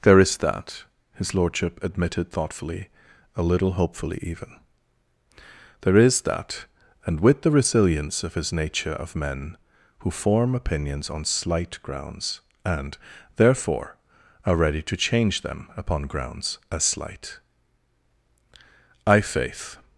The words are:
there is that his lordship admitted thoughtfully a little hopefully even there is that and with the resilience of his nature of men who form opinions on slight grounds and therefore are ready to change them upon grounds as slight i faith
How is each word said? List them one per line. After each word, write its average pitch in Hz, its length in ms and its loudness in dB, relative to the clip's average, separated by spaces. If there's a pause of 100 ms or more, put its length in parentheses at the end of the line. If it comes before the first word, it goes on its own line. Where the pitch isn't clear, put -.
there 98 180 10
is 95 180 4
that - 460 -4 (300)
his - 200 -6
lordship 90 500 0
admitted 87 480 -4
thoughtfully 85 600 -8 (460)
a 90 80 -4
little 90 300 2
hopefully 85 500 -2
even - 360 -10 (1200)
there 95 160 4
is 123 240 6
that - 460 -6 (380)
and 80 160 -2
with 135 220 6
the 165 80 4
resilience 92 720 2
of 80 120 -10
his 82 180 -4
nature 80 400 -4
of - 220 -10
men 71 420 -6 (420)
who 92 120 -2
form 117 440 2
opinions 73 540 -4
on 76 160 -8
slight - 580 -4
grounds 71 580 -10 (240)
and 71 320 -4 (400)
therefore 113 600 2 (480)
are 90 120 2
ready 78 260 0
to - 140 -6
change 113 440 0
them - 360 -10
upon 78 260 -4
grounds 67 560 -8 (120)
as 78 140 -4
slight - 540 -6 (1700)
i 104 140 6
faith - 580 -6 (180)